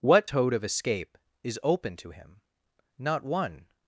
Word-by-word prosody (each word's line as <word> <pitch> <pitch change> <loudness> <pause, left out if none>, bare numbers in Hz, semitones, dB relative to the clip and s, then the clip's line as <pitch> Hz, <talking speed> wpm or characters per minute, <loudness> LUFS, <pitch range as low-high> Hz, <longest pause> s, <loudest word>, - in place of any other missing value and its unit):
What 210 +1 +7
toad 125 -2 +2
of 115 -3 +1
escape 105 - -2 0.2
is 120 -2 -5
open 165 - +1
to 85 - -14
him? 85 +4 -21 0.6
Not 150 +1 -1
one. 170 +8 -3
125 Hz, 155 wpm, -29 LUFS, 105-160 Hz, 0.6 s, What